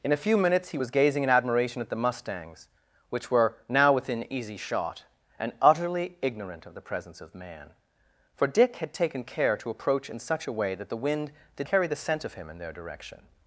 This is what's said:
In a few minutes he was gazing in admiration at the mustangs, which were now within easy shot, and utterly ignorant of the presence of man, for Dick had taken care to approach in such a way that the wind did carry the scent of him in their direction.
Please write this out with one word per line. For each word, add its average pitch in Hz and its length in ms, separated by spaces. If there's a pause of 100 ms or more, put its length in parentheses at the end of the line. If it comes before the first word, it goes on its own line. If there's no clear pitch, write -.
In 139 80
a 147 60
few 214 180
minutes 185 340
he 151 100
was 127 140
gazing 139 340
in 131 40
admiration 123 520
at 110 80
the 113 80
mustangs, 95 720 (400)
which - 220
were 117 260 (100)
now 143 240
within 123 420
easy 107 240
shot, 87 460 (360)
and 117 220
utterly 175 600
ignorant 104 440
of 85 100
the 92 60
presence 90 400
of 80 140
man, 82 360 (680)
for 143 100
Dick 247 300
had - 160
taken 151 320
care 123 320
to 117 140
approach 139 380
in 117 120
such - 260
a 131 60
way 101 220
that 98 140
the 117 80
wind 147 360 (240)
did 143 100
carry 185 220
the 151 80
scent - 280
of 113 120
him 80 160
in 85 80
their 82 140
direction. 82 540 (200)